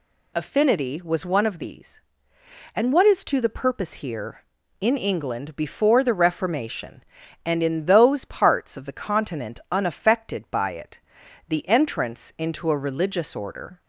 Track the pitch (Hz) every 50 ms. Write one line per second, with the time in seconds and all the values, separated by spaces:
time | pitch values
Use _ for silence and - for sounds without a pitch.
0 | _ _ _ _ _ _ _ 160 160 - - 277 302 294 214 151 139 127 135 175
1 | 175 165 165 156 - 180 180 202 220 220 180 160 143 107 76 - - - - -
2 | _ _ _ _ _ _ _ _ _ - - - - - _ - 220 254 262 339
3 | 403 427 392 - - - - 269 220 226 _ - - 254 254 - 190 - - -
4 | - 131 113 110 104 110 - - _ _ _ _ _ _ _ _ 185 226 285 -
5 | - 202 190 165 143 131 117 120 139 147 143 - 156 147 - - 220 208 226 254
6 | 269 240 214 175 170 175 170 - 190 175 165 139 113 113 - - - - - -
7 | _ _ _ - - - - _ _ 170 170 165 165 165 165 160 151 160 190 220
8 | 233 226 285 269 - _ - - 220 175 117 90 - - - - 143 151 - -
9 | - - 208 214 220 - 180 147 123 110 120 - - _ 170 196 202 180 - -
10 | - 220 226 226 _ - 135 104 113 _ - 113 98 95 87 82 - _ - -
11 | _ _ _ - - - - - _ _ 160 151 - - 214 262 311 294 - 175
12 | 131 117 117 - - - _ - 156 165 160 - - 160 151 143 135 143 131 139
13 | 180 196 185 175 151 - - 120 101 98 - 64 71 - 185 _ _